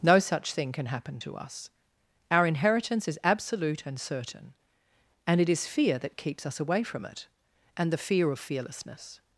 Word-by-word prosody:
No 175 +2 +10
such 180 -5 -1
thing 145 -5 -2
can 140 0 -5
happen 125 -1 -7
to - - -9
us; - - -11 0.6
our 170 +1 +7
inheritance 215 - +2
is 160 0 -4
absolute 170 -5 +1
and 135 -2 -8
certain, 125 -1 -7 0.7
and 170 +1 +5
it 175 - +4
is 170 -2 +2
fear 295 - +2
that 140 - -8
keeps 150 -1 -6
us 140 0 -6
away 175 +8 +1
from - - -8
it, - - -12 0.5
and 170 -2 +1
the 165 - +2
fear 180 -5 +2
of 135 - -5
fearlessness. 125 - -9
160 Hz, 180 wpm, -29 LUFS, 140-180 Hz, 0.7 s, No